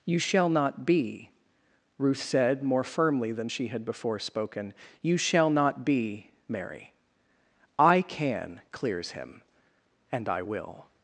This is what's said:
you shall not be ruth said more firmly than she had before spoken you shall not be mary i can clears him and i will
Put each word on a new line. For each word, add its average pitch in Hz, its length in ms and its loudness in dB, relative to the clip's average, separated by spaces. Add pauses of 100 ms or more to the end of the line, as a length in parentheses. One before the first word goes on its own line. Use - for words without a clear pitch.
you 175 140 0
shall 180 300 4
not 139 360 0
be 123 440 0 (680)
ruth 135 240 2
said 135 420 2
more 131 200 0
firmly 131 500 0
than 113 180 -6
she 117 220 -4
had 113 160 -6
before 113 340 -4
spoken 104 560 -6 (260)
you 170 160 2
shall 160 340 4
not 143 340 2
be 113 460 0 (180)
mary 90 440 -8 (880)
i 175 240 8
can 95 580 -6 (120)
clears 92 380 -4
him 64 320 -14 (680)
and 110 160 -4
i 92 140 -2
will 90 460 -8 (160)